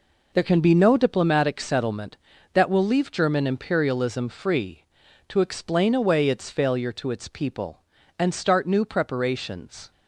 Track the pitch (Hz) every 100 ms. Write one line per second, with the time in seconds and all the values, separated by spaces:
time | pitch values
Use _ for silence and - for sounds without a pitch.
0 | _ _ _ 180 175 170 165 170 202 254
1 | 247 190 170 151 147 - - 135 113 104
2 | 104 - _ _ _ 185 180 190 196 262
3 | 277 - 156 147 139 127 - 170 147 127
4 | 123 127 120 - 190 160 95 85 _ _
5 | _ _ _ 196 185 - - 170 202 262
6 | 208 156 143 127 - - 135 127 123 -
7 | 135 117 - - 135 - 90 - _ _
8 | _ - 180 - - 185 175 196 214 190
9 | 156 127 127 127 - 92 - - - _